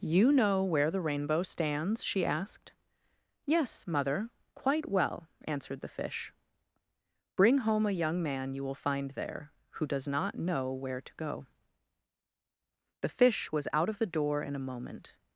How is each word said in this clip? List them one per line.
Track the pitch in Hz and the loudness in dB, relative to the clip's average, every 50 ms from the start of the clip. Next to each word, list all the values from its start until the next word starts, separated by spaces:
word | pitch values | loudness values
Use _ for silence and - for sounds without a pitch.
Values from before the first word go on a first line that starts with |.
| - | 0
"You | 156 160 185 214 269 | 4 4 6 6 6
know | 294 269 220 202 196 190 190 | 6 6 6 4 4 2 2
where | 190 165 143 143 156 | 2 2 2 2 2
the | 180 190 | 2 0
rainbow | 170 156 147 143 147 147 151 165 185 | 0 0 0 0 0 2 2 0 0
stands?" | - - - 156 151 147 147 160 190 220 - - | -2 -2 -2 -2 0 0 0 0 0 -2 -2 -4
she | - - 190 175 | -2 0 0 0
asked. | 156 147 156 196 - - - _ - _ _ _ _ _ _ _ _ _ _ _ _ _ _ _ | 0 0 -2 -4 -6 -10 -20 _ -20 _ _ _ _ _ _ _ _ _ _ _ _ _ _ _
"Yes, | - 311 339 285 - - - - | 2 2 2 2 0 -4 -12 -6
Mother, | - 160 147 139 139 139 185 220 233 _ _ _ _ _ | -2 0 0 2 2 0 0 -2 -6 _ _ _ _ _
quite | - - 262 294 311 285 - | -2 0 2 2 2 -2 0
well," | 190 190 147 - - - 160 _ _ _ - | 0 0 2 0 -2 -8 -12 _ _ _ -6
answered | - 151 143 - - 139 147 | -4 -4 -4 -4 -6 -8 -8
the | - | -8
fish. | 147 - - - 143 - - - - _ _ _ _ _ _ _ _ _ _ _ _ _ _ _ _ _ _ _ _ _ | -8 -6 -6 -6 -4 -6 -8 -10 -10 _ _ _ _ _ _ _ _ _ _ _ _ _ _ _ _ _ _ _ _ _
"Bring | - 185 226 269 277 | 4 6 6 6 4
home | 226 220 214 214 214 | 2 2 2 2 2
a | 208 | 0
young | 196 170 165 156 165 180 170 | 0 0 0 0 0 0 -2
man | 147 135 135 135 135 135 | -2 -2 -2 -4 -4 -4
you | 135 139 | -4 -4
will | 135 135 | -6 -6
find | - - 143 139 139 139 135 | -2 -2 0 0 0 -2 -4
there, | 135 - - - - - 147 151 _ _ _ _ - | -6 -6 -6 -6 -6 -10 -10 -12 _ _ _ _ -6
who | - 156 | -4 -2
does | 139 143 139 135 | -2 -2 -4 -2
not | 143 139 147 175 202 - | -2 -2 -2 -2 -2 -4
know | - 160 180 170 135 131 131 135 | -4 -2 -2 0 -2 -2 -2 -4
where | 131 135 131 127 127 | -4 -4 -6 -6 -6
to | - - _ | -8 -12 _
go." | - 156 151 135 131 139 _ _ _ _ _ _ _ _ _ _ _ _ _ _ _ _ _ _ _ _ _ _ _ _ _ _ _ _ _ _ _ | -8 -6 -6 -6 -6 -8 _ _ _ _ _ _ _ _ _ _ _ _ _ _ _ _ _ _ _ _ _ _ _ _ _ _ _ _ _ _ _
The | - 156 | -6 -6
fish | - - 247 247 214 - - - | 4 6 4 6 6 2 -4 -2
was | - 151 139 - | -4 -4 -2 0
out | - 151 165 202 | 0 0 0 0
of | 214 - | 0 -2
the | 226 | -4
door | 180 - 156 147 147 147 147 | -2 0 0 0 2 0 -2
in | 151 147 143 | -2 -4 -4
a | 139 135 131 127 | -4 -4 -6 -6
moment. | 123 123 123 110 - - - - _ _ _ _ | -8 -8 -10 -10 -12 -14 -16 -20 _ _ _ _